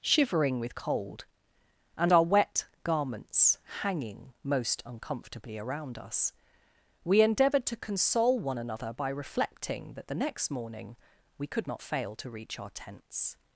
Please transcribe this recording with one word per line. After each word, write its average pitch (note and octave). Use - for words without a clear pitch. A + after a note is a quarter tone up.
Shivering D#3
with A#2+
cold, G#2
and F3
our E3+
wet F#3+
garments C#3+
hanging B2+
most C3+
uncomfortably A#2+
around B2+
us, -
we G3
endeavoured C4
to A3+
console A#3
one C3+
another A#2
by C3+
reflecting C3+
that A2+
the C#3
next -
morning A2+
we C#3+
could -
not B2
fail A2+
to -
reach A2
our G#2
tents. -